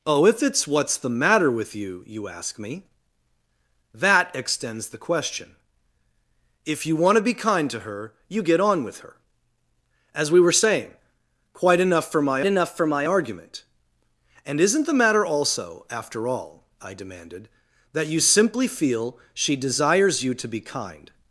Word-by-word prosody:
"Oh, 150 -2 +3
if 225 0 +4
it's 275 - +1
what's 145 -1 0
the 130 - -7
matter 160 - +3
with 110 -2 -6
you 95 -3 -11
you 110 -2 -11
ask 85 -1 -9
me, 140 - -12 1.1
that - - +3
extends 110 -1 -5
the - - -16
question. - - -5 1.1
If 155 0 -5
you 160 - 0
want 180 +7 +4
to 225 - +3
be 245 +1 0
kind 205 -9 0
to 115 -2 -8
her, 105 0 -12
you 215 +5 -4
get 170 -3 +2
on 205 -3 +2
with - - -13
her, - - -23 1.0
as 150 +1 -2
we 180 - +7
were 175 -1 +6
saying, 180 +6 +3 0.6
quite 180 0 +3
enough 175 -4 +1
for 160 - 0
my 135 -2 -1
enough 180 -3 0
for 170 - -1
my 145 -1 -1
argument. 160 - -4 0.8
And 145 +2 -5
isn't 285 - +3
the 280 -7 +1
matter 215 -2 +4
also, 145 -1 -3
after 115 0 -8
all," 125 -1 -8 0.2
I - - -15
demanded, 90 +1 -17 0.4
"that 155 0 -2
you 160 +1 -3
simply 220 +10 +4
feel 120 - -4 0.2
she 145 - 0
desires 145 +4 +2
you 130 -1 -3
to 120 - -9
be 115 -1 -8
kind?" - - -13
150 Hz, 165 wpm, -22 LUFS, 115-190 Hz, 1.1 s, we